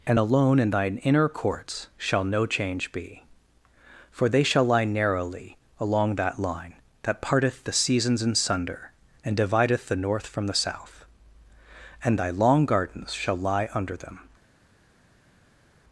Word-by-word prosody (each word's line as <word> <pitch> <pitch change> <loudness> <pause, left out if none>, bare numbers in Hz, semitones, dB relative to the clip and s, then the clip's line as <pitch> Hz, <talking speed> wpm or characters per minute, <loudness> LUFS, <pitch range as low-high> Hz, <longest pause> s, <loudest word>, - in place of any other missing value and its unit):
And 120 -1 +4
alone 130 +4 +4
in 105 -4 +1
thine 100 -1 -1
inner 150 +3 +5
courts 155 - -6
shall 95 - 0
no 105 +3 0
change 95 -5 -3
be, - - -12 0.8
for 125 - +1
they 135 +4 +4
shall 135 -1 +4
lie 120 -2 +3
narrowly 100 -4 -2 0.2
along 105 -1 0
that 95 0 -2
line 85 -2 -6 0.3
that - - -3
parteth 135 -1 0
the - - -6
seasons 120 -2 +3
in 115 0 0
sunder 95 -4 -1 0.3
and 110 - -2
divideth 115 +3 +2
the 95 - -1
North 100 +3 -2
from 105 -2 -6
the 100 - -5
South, - - -3 1.0
and 115 -3 +2
thy 90 -1 -2
long 120 +11 +4
gardens 95 - -2
shall 100 - -2
lie 100 +3 -1
under 95 -3 -5
them. - - -17
105 Hz, 145 wpm, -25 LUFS, 95-120 Hz, 1.0 s, inner